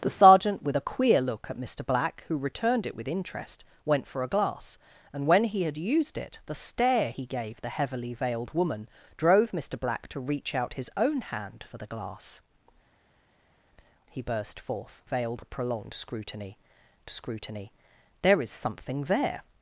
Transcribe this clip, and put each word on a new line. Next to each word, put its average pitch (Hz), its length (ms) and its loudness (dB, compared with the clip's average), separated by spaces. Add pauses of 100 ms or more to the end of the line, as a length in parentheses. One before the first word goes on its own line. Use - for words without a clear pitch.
The 190 80 0
sergeant, 190 540 8
with 139 120 0
a - 140 0
queer 233 320 4
look 127 280 -4
at - 100 -8
Mister - 240 -4
Black, 127 440 0
who 160 100 -2
returned 208 500 0
it - 80 -6
with 113 120 -8
interest, - 560 -4 (220)
went 143 220 2
for 131 160 -4
a 127 40 -2
glass, - 520 -2 (340)
and 143 140 -2
when 185 160 6
he 208 180 -2
had 151 160 -2
used 240 400 -2
it, - 300 -10
the 156 80 -6
stare 240 560 0
he 127 160 -8
gave 117 360 -6
the 120 80 -6
heavily 123 440 -4
veiled 120 420 -4
woman 131 320 -2 (300)
drove 196 360 6
Mister 139 240 -4
Black 120 320 -4
to 139 120 -8
reach 139 340 -4
out 123 200 -2
his 127 200 -4
own 269 260 2
hand 107 460 -10
for 110 120 -16
the 107 120 -12
glass," 95 500 -6 (1700)
"He 131 100 -10
burst 113 380 -4
forth, - 440 -8
veiled 120 420 -4
a - 80 -18
prolonged 117 460 -6
scrutiny 104 680 -8 (500)
scrutiny, 107 640 -10 (500)
"there 185 180 6
is 113 100 -2
something 131 540 -2
there." 226 380 0 (180)